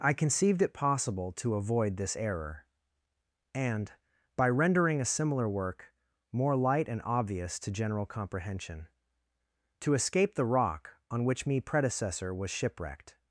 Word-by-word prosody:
I 140 Hz, +2 st, +6 dB
conceived 175 Hz, +7 st, +4 dB
it -, -, -1 dB
possible 125 Hz, -10 st, 0 dB
to 115 Hz, +4 st, -2 dB
avoid 105 Hz, -1 st, 0 dB
this 95 Hz, -1 st, -2 dB
error; 80 Hz, -8 st, -5 dB, 0.9 s
and, 115 Hz, -6 st, -2 dB, 0.4 s
by 130 Hz, -1 st, +4 dB
rendering 165 Hz, +3 st, +4 dB
a 125 Hz, -3 st, +1 dB
similar 140 Hz, -6 st, +1 dB
work 95 Hz, -3 st, -5 dB, 0.4 s
more 135 Hz, +4 st, +2 dB
light 130 Hz, +4 st, +2 dB
and 115 Hz, -2 st, -5 dB
obvious 100 Hz, -7 st, -2 dB
to 105 Hz, -, -6 dB
general 105 Hz, 0 st, -2 dB
comprehension, 95 Hz, -5 st, -8 dB, 0.9 s
to 145 Hz, -, +2 dB
escape 185 Hz, -, +3 dB
the 130 Hz, -, 0 dB
rock 115 Hz, -12 st, +1 dB, 0.2 s
on 120 Hz, +1 st, -1 dB
which 130 Hz, 0 st, 0 dB
me 135 Hz, -2 st, +1 dB
predecessor 110 Hz, -, -1 dB
was 95 Hz, +1 st, -5 dB
shipwrecked. -, -, -5 dB
115 Hz, 140 wpm, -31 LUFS, 100-140 Hz, 0.9 s, I